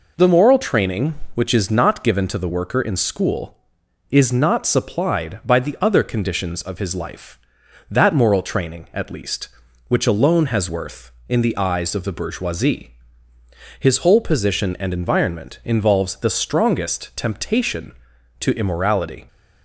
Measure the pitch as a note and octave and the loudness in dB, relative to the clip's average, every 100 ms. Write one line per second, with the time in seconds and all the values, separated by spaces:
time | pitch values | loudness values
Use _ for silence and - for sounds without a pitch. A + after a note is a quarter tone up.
0 | _ - F3+ E3+ A3 C4 - A#2 F#2+ F#2 | _ 2 4 6 6 4 2 0 0 0
1 | D3 D3+ - - A#2+ A#2 G2+ A2 E3+ G#3+ | -2 -2 -4 -2 2 2 2 2 2 2
2 | B2 F#2+ F#2+ G2 F2 F2 F2+ B2+ - F#2 | 0 0 -2 -2 -4 -4 -2 -4 -2 -2
3 | - - F3 D2 - _ _ _ _ _ | -4 -2 -2 -2 -8 _ _ _ _ _
4 | _ C#3 B2 B2 D#3 A#3 - C3+ - - | _ 4 4 2 2 0 2 0 -2 -4
5 | F#3 G2 D#2+ G2 - B2+ C3 - A3 F#3+ | -2 -2 -6 -10 2 2 2 -2 2 2
6 | - A#2 F#2 E2+ F2 E2+ - F#2 F#2+ F#2 | 2 -2 -2 -4 -4 -6 -8 -6 -6 -4
7 | D#2+ - - - _ _ _ - _ G#2+ | -8 -12 -20 -20 _ _ _ -20 _ 2
8 | F#3+ D3+ A#2 G2 - G2+ E2+ E2 - G2+ | 4 4 4 2 0 -4 -6 -10 -10 -8
9 | - F2 - - - - _ _ _ A#2+ | -8 -10 -8 -8 -10 -18 _ _ _ 0
10 | B2 G#2 C#3+ E3+ D#3 A2 F#2 E2 D#2 - | 2 2 4 4 2 0 -2 -6 -8 -12
11 | - - - A#2+ A#2 G2+ F#2+ F2+ F2 G2 | -18 -20 -2 0 0 0 -2 -2 -2 -4
12 | F#2+ E2+ E2 - F2+ E2+ C3+ - - - | -4 -6 -8 -4 -6 0 -2 -2 -10 -20
13 | - _ _ _ _ - - - C3 B2 | -20 _ _ _ _ -20 -20 0 2 2
14 | E3+ A3 A3+ C#3+ G2+ - G2 F2+ F#2+ F2+ | 4 2 2 0 0 0 -4 -2 -4 -2
15 | F2 E3+ A#2 E2 C2+ - - A2+ G#2+ G2 | 0 0 0 -4 -12 -14 -2 0 4 2
16 | F#2+ - A2 - - D3+ A3+ A#2+ E2+ - | 0 -2 -2 -2 -2 0 0 0 -2 -4
17 | - - A2+ G#2+ - A#3+ - E2 - - | -6 -6 -6 -6 -2 -2 -2 -6 -10 -20
18 | _ _ _ _ - A2+ G2+ E2+ F#2+ G2+ | _ _ _ _ -2 0 -2 0 0 0
19 | E2 C2 - _ _ _ | -2 -10 -18 _ _ _